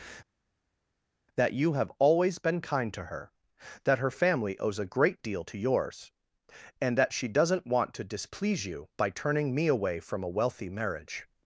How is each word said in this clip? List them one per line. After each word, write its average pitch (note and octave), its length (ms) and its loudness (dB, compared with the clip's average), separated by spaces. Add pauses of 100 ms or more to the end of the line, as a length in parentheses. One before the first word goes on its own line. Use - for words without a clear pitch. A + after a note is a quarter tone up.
(1400)
"That B2 160 4
you D3 220 2
have B2 240 0
always E3+ 400 6
been E3+ 220 0
kind B2 320 0
to F2+ 120 -10
her, D2+ 260 -10 (540)
that C3+ 140 4
her B2+ 120 0
family A#2+ 480 0
owes G#2 180 -2
a G2+ 160 -6
great C3+ 300 2
deal F#2+ 220 -4
to - 120 -12
yours, G2+ 540 -2 (720)
and B2 160 2
that C3 160 2
she - 160 -4
doesn't E3 380 2
want A#2+ 280 0
to A2+ 100 -6
displease A2 640 -4
you D2+ 300 -8
by G#2 140 2
turning D3 420 -2
me D3+ 140 0
away G2 320 2
from F#2+ 240 -6
a F2+ 120 -4
wealthy G#2+ 340 -2
marriage." F#2 580 -6 (200)